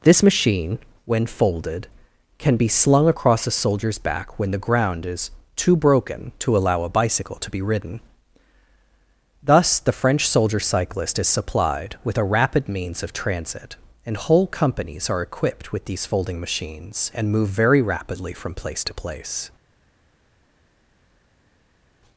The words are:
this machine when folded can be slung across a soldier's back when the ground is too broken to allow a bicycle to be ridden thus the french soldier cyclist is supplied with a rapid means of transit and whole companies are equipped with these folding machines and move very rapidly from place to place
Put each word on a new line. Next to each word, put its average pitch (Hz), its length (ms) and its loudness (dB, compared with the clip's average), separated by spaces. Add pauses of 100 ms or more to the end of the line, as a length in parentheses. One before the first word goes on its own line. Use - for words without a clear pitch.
this 151 220 8
machine 104 560 2 (280)
when 113 200 0
folded 85 600 -2 (500)
can 143 160 2
be 113 140 2
slung 143 400 4
across 120 400 2
a - 20 -2
soldier's 107 480 -2
back - 400 -6
when 98 140 -2
the 98 120 -6
ground 98 400 0
is 90 280 -8 (240)
too 180 180 4
broken 143 640 2
to 113 180 2
allow 90 280 2
a 87 40 -6
bicycle - 460 -2
to - 160 -10
be 98 100 -6
ridden 101 380 -4 (1400)
thus 151 380 4
the - 100 2
french 131 380 2
soldier 110 320 2
cyclist 92 580 -2
is 101 100 0
supplied 80 760 -2
with 110 120 -4
a 113 80 2
rapid 117 460 0
means 90 320 -6
of - 100 -8
transit - 640 -6 (300)
and 110 120 -4
whole 175 280 4
companies 90 640 -4
are 90 140 -2
equipped - 500 -6
with 101 120 -6
these 95 200 -6
folding 90 340 -4
machines 87 760 -8
and 107 160 -2
move 107 180 0
very 113 320 4
rapidly 92 520 -4
from 90 200 -10
place - 300 -8
to - 100 -10
place - 560 -10 (2750)